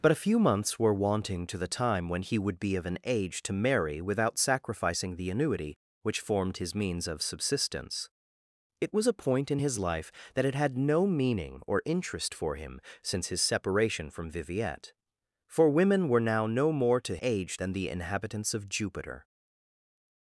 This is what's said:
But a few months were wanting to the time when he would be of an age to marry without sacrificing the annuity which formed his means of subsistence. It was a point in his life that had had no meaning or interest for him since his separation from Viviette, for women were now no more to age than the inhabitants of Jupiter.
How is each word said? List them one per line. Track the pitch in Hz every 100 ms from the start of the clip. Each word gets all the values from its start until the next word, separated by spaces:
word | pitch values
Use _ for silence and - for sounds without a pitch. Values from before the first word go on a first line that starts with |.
But | 156
a | 151
few | 202 233
months | 190 101 104 -
were | 113
wanting | 101 101 107 101 90 87
to | 90
the | 90
time | - 123 98 85
when | 87
he | 92 113
would | 98 90
be | 101
of | 95 85
an | 90
age | 113 120 92 -
to | -
marry | 98 120 127 80 76
without | 92 104 113 -
sacrificing | - 131 - 110 87 87 92
the | 87 90
annuity | 101 156 92 76 - _ _
which | 110 -
formed | - 101 92 92
his | 87
means | 95 98 87 85
of | 78
subsistence. | - - - 139 - 78 - - - _ _ _ _ _ _ _
It | 160
was | 208
a | 233
point | - - 131 143
in | 139
his | 143 113
life | 90 82 - - - -
that | 131
had | 135
had | 147 127
no | 139 156 202
meaning | 160 131 107 71 65 -
or | 98 -
interest | 175 - 85 -
for | - 80 71
him | 71 65 - -
since | - 95 -
his | 90
separation | - 110 101 98 110 - 78
from | - 82
Viviette, | 85 78 92 107 67 - _ _ _ _ _ _
for | - 160
women | 147 196 196 165
were | 120
now | 113 110 110
no | 117 151
more | 151 120 123
to | - 87
age | 127 107 87
than | - 95
the | 95 85
inhabitants | 90 85 98 - 107 104
of | 110 101
Jupiter. | - 104 76 67 64 _ _ _ _ _ _ _ _ _ _ _